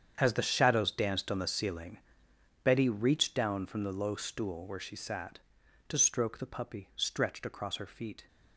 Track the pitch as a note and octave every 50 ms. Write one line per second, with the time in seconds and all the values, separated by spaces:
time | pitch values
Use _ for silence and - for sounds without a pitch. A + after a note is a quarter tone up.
0 | _ _ _ - C#3 B2 G#2+ - A#2 - - - C#3 B2 A#2 A2+ G#2 - - -
1 | A2 G2+ G2 F#2 - - G#2 F#2+ F2+ - - - A2+ G2 F2 E2 E2 F2 G#2+ -
2 | _ _ _ _ - _ _ _ _ _ _ _ _ C3 C3 C3+ C3+ B2+ G#2+ G2+
3 | A2+ C3 D3+ - - - - - A2+ G#2+ G2+ G2 F#2+ F#2 - G#2+ G2+ G2 F#2+ G2
4 | G2+ G#2 G#2 - - - - - A2 G2 F2 E2 F2+ G2 G2 F#2+ - - G#2 G2+
5 | - - G#2+ F#2 F2 G2 - - _ _ _ _ _ - _ _ _ _ - C#3+
6 | - - - B2+ A#2 A2+ - - C3 - - - A#2+ - - G#2 F#2+ _ _ -
7 | - - - - B2 F#2+ - - - A2 - - G#2 G2 - - G2+ - - -
8 | A#2 A2 F#2+ - - _ _ _ _ _ _